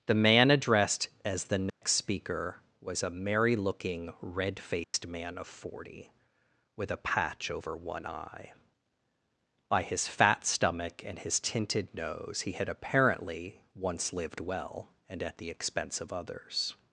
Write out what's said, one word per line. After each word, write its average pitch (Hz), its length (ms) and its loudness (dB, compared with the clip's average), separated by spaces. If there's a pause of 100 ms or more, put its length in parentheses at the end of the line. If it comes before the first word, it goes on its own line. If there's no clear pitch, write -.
The 113 80 6
man 110 340 10
addressed 117 600 4 (140)
as 95 220 -2
the 98 160 0
next - 340 -2
speaker 90 680 -2 (180)
was 90 240 -4
a 92 60 -2
merry 104 480 2
looking, 90 640 -2
red 95 360 -4
faced - 500 -6
man 85 300 -8
of 87 80 -10
forty, - 680 -14 (640)
with 101 120 -4
a 87 80 -2
patch - 540 -2
over 80 240 -6
one 85 300 -8
eye. 80 480 -10 (1120)
By 98 140 4
his - 260 -4
fat - 380 4
stomach 85 600 0
and 95 140 -10
his - 220 -2
tinted 107 520 -2
nose 82 520 -6
he 95 80 -2
had - 160 -4
apparently 90 920 0 (140)
once 90 380 -4
lived 85 260 -4
well 87 500 -6 (200)
and 87 120 -8
at 85 160 -6
the 85 120 -8
expense - 500 -6
of 82 140 -8
others. - 600 -6 (180)